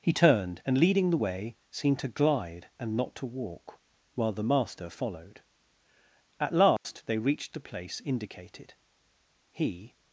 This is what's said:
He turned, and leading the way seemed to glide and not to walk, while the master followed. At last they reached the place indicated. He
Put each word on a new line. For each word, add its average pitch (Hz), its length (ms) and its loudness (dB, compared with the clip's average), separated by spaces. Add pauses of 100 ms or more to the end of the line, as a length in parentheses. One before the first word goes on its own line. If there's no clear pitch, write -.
He 170 120 2
turned, 101 520 4
and 131 140 2
leading 185 320 4
the 165 60 2
way 104 420 -2 (140)
seemed 139 300 0
to 131 80 -4
glide 107 600 0 (100)
and 110 180 -4
not - 200 -2
to 135 100 -8
walk, 117 540 -10 (340)
while 113 180 0
the 107 120 -4
master 113 460 -2
followed. 98 500 -8 (1000)
At 151 140 -4
last 165 540 2
they 110 120 -2
reached 135 360 -4
the 147 60 -8
place 92 440 -12
indicated. 107 680 -8 (760)
He 107 420 -4 (180)